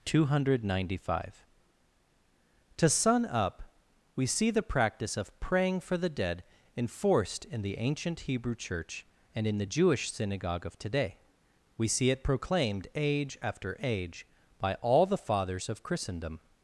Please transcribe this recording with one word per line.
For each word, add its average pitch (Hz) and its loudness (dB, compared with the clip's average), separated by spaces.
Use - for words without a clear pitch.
(Two 156 4
hundred 135 2
ninety 95 -2
five) 85 -4
To 165 6
sun 233 4
up, 110 0
we 131 2
see 214 2
the 220 2
practice 110 0
of - -6
praying 185 0
for - -2
the 175 -2
dead 90 -4
enforced 120 0
in 123 -6
the 98 -4
ancient 147 -2
Hebrew 123 -4
church - -8
and 110 -2
in 107 0
the 101 0
Jewish 147 2
synagogue 92 -4
of - -10
today. 120 -2
We 113 2
see 127 2
it 131 0
proclaimed 120 0
age 147 -2
after 101 -6
age 95 -4
by 95 0
all 131 4
the 190 0
Fathers 92 -2
of 110 -6
Christendom. 82 -6